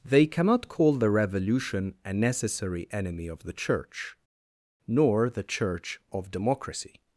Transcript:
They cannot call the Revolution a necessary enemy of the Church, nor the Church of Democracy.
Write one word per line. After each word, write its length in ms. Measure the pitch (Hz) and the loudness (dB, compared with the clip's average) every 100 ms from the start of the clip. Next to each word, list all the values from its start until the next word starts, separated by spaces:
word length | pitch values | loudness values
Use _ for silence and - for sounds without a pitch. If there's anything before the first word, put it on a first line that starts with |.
They 220 | - 139 | 4 4
cannot 420 | 151 - 185 247 - | 4 2 2 2 -2
call 260 | - 156 | 2 4
the 160 | 139 110 | 4 4
Revolution 840 | 104 104 98 95 127 - 98 95 - | 4 2 0 0 0 0 -4 -4 -8
a 100 | 98 | -6
necessary 760 | 98 117 127 110 - 95 87 - | 0 0 0 -4 -4 -4 -6 -6
enemy 360 | 107 95 85 85 | -6 -4 -6 -8
of 160 | 82 | -10
the 100 | - | -12
Church, 640 | - - 104 - - - - _ _ _ _ _ _ - | -8 -2 -2 -2 -14 -14 -16 _ _ _ _ _ _ -2
nor 420 | 120 147 107 120 | 2 4 4 0
the 140 | 107 | -2
Church 580 | 92 - 104 85 - - _ | -8 -4 -2 -4 -8 -16 _
of 180 | 98 92 | -10 -8
Democracy. 680 | 92 107 139 - - - - _ | -2 -2 -2 -4 -12 -14 -20 _